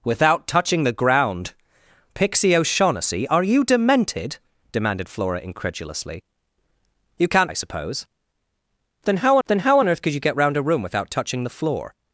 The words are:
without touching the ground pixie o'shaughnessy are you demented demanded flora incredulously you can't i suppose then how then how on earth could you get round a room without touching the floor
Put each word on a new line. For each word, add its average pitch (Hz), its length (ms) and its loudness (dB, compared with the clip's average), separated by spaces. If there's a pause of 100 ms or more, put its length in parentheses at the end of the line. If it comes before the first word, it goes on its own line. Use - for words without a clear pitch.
without 156 440 2
touching 175 360 0
the 127 80 2
ground 123 600 0 (600)
pixie 196 400 2
o'shaughnessy 139 720 0
are 170 160 2
you 240 200 2
demented 240 760 0 (340)
demanded 104 360 -2
flora 92 320 -4
incredulously 85 840 -8 (960)
you 175 100 2
can't 185 240 2
i - 80 -10
suppose - 520 -8 (1000)
then 196 140 0
how 269 280 4
then - 140 2
how 277 200 4
on 226 100 2
earth 165 140 0
could 156 100 -2
you 147 60 -4
get 147 160 -2
round 143 220 2
a 143 60 0
room 147 200 0
without 98 260 -4
touching 127 340 -4
the 123 60 -4
floor 117 460 -6 (180)